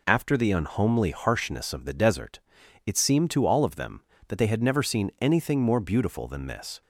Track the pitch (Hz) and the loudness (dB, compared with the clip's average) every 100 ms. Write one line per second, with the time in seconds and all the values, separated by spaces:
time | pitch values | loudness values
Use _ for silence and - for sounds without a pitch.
0 | - 113 - 139 113 92 76 - 107 117 | 2 0 2 0 2 2 0 0 2 2
1 | 92 69 - 117 - 64 - 67 64 69 | 0 0 -2 0 -4 -8 -8 -8 -8 2
2 | 110 80 55 - _ _ - - - - | 2 2 -10 -18 _ _ -20 -10 -6 -2
3 | - 143 165 143 95 127 131 - 58 50 | 2 2 2 2 2 2 0 -2 -10 -12
4 | _ _ - 98 110 113 123 139 131 113 | _ _ -12 0 0 2 2 0 0 -2
5 | 98 _ 131 165 - 143 117 120 90 110 | -2 _ 2 2 2 0 2 0 2 0
6 | 98 - 60 69 67 53 - - | 0 -6 -8 -8 -8 -10 -14 -16